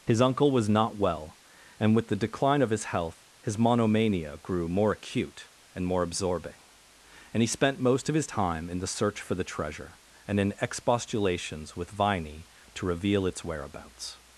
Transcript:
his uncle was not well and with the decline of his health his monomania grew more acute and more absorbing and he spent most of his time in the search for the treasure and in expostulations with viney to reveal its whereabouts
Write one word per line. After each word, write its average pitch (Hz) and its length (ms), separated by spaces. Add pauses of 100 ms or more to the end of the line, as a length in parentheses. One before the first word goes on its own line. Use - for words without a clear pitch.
his 117 160
uncle 135 300
was 117 180
not 110 260
well 82 420 (420)
and 110 160
with 117 120
the - 80
decline 139 460
of 120 80
his 110 160
health 85 400 (160)
his 104 160
monomania 110 840
grew 87 240
more 98 240
acute - 580 (240)
and 92 120
more 90 180
absorbing 85 520 (800)
and 110 80
he 117 60
spent 139 320
most 127 300
of 151 60
his 156 120
time 85 440
in 90 100
the 92 80
search - 340
for - 140
the 90 80
treasure 76 560 (280)
and 101 120
in 101 220
expostulations 107 1120
with 87 160
viney 87 560 (280)
to - 100
reveal 95 400
its - 180
whereabouts 71 760 (180)